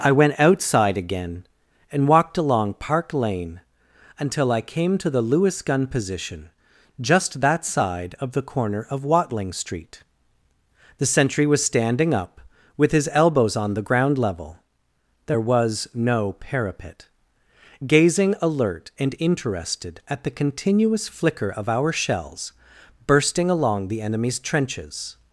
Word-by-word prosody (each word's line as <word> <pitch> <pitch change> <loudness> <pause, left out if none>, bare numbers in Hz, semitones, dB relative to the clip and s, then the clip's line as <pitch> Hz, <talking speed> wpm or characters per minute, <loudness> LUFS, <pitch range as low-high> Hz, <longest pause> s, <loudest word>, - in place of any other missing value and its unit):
I 140 - +6
went 145 +1 +5
outside 115 - +4
again, 90 -1 -7 0.5
and 140 -1 +1
walked 165 +2 +5
along 120 - +1
Park 160 +3 -2
Lane 95 - -4 0.6
until 140 -2 -1
I 115 -1 +1
came 170 - -1
to 180 -3 -3
the 125 -3 +1
Lewis 170 +11 +1
gun 135 -2 -1
position 95 -9 -7 0.5
just 175 +4 +2
that 155 +4 +2
side 90 - -3
of 135 -2 -7
the 140 - -2
corner 110 -4 -4
of 140 0 -6
Watling 135 - 0
Street. - - -9 1.0
The 140 - 0
sentry 145 +1 +3
was 145 -1 +3
standing 125 +7 +2
up, 90 - -5 0.4
with 150 +2 +3
his 150 -2 +3
elbows 145 -9 +4
on 105 -1 -2
the 110 - -3
ground 130 +6 +2
level 90 -9 -4 0.7
(there 115 - 0
was 115 -3 +1
no 115 -4 0
parapet) - - -7 0.8
gazing 170 +7 +5
alert 125 - -2
and 135 -2 -2
interested 95 - -3
at 140 - -7
the - - -6
continuous 205 +9 +1
flicker 155 - -2
of 105 +2 -9
our 130 +8 +1
shells - - -3 0.5
bursting 145 +5 +3
along 110 - 0
the 110 0 -5
enemy's 115 +3 -2
trenches. 130 - -4
135 Hz, 135 wpm, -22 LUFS, 105-155 Hz, 1.0 s, I